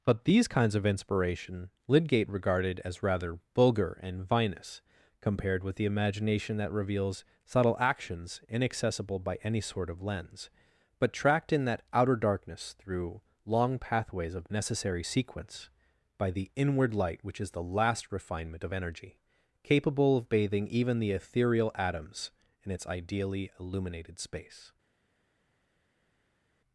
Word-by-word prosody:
But 120 -2 +3
these 225 +9 +7
kinds 115 -5 +3
of 105 -1 +1
inspiration 95 -2 -1 0.2
Lydgate 135 - +5
regarded 95 -2 0
as 90 +1 -8
rather 90 -4 0 0.2
vulgar 125 -5 +5
and 95 0 -8
vinous 110 -2 0 0.4
compared 95 -3 -1
with 95 -1 -5
the 105 - -1
imagination 105 +1 0
that 105 -1 -2
reveals 100 -2 -2 0.2
subtle 120 -2 +4
actions 90 -7 -1
inaccessible 110 -4 -1
by 90 0 -4
any 110 0 0
sort 95 -3 -5
of 85 +2 -9
lens, 100 -5 -7 0.5
but - - +2
tracked 150 +3 +3
in 145 -4 +3
that 115 -3 -1
outer 125 +2 +6
darkness 105 -5 -2
through 90 +1 -7 0.2
long 120 +4 +2
pathways 110 -8 -3
of 90 -2 -9
necessary 100 -4 -2
sequence 130 +9 -4 0.5
by 100 -2 0
the 95 0 -5
inward 135 -3 +3
light 90 -4 -1
which 100 0 -9
is 100 -3 -4
the 85 - -6
last 105 +6 +1
refinement 80 -3 -7
of 95 - -6
Energy, 85 -4 -7 0.4
capable 140 -2 +5
of 120 -1 -3
bathing 105 -2 +2
even 120 0 +1
the 105 -2 0
ethereal 115 +4 +2
atoms 85 -4 -4 0.3
in - - -10
its 90 -1 -6
ideally 95 +1 -4
illuminated 90 -2 -7
space. - - -11
100 Hz, 135 wpm, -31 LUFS, 90-115 Hz, 0.5 s, these